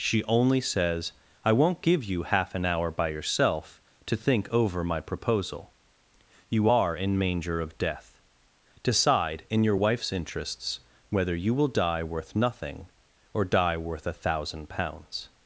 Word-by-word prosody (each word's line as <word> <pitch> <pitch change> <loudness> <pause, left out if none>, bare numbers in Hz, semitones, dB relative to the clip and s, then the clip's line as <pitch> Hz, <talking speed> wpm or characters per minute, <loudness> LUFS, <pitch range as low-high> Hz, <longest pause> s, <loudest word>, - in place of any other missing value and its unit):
She 110 -1 +2
only 125 +4 +4
says, 85 -7 0 0.3
"I 110 - +6
won't 155 +10 +4
give 170 -3 +4
you 95 -5 -3
half 95 +2 0
an 90 -1 -1
hour 85 -1 +1
by 80 0 -1
yourself, 80 0 0 0.3
to - - +1
think 110 -3 +1
over 105 -7 +1
my 85 -1 -1
proposal. 100 +3 -3 0.7
You 110 -1 +3
are 110 -8 +4
in 95 +2 -1
manger 90 -3 -1
of 80 -1 -6
death. - - -5 0.6
Decide, 80 0 +3
in 110 0 +3
your 105 -2 +4
wife's 105 +3 +1
interests, 65 -8 -4 0.3
whether 90 -4 0
you 105 +8 0
will 150 +2 +3
die 85 - 0
worth 80 +2 -7
nothing, 120 +3 -2 0.4
or 105 - +1
die 90 -2 +3
worth 80 -1 -7
a - - -3
thousand 75 -1 -4
pounds." - - -6
90 Hz, 155 wpm, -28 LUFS, 85-110 Hz, 0.7 s, I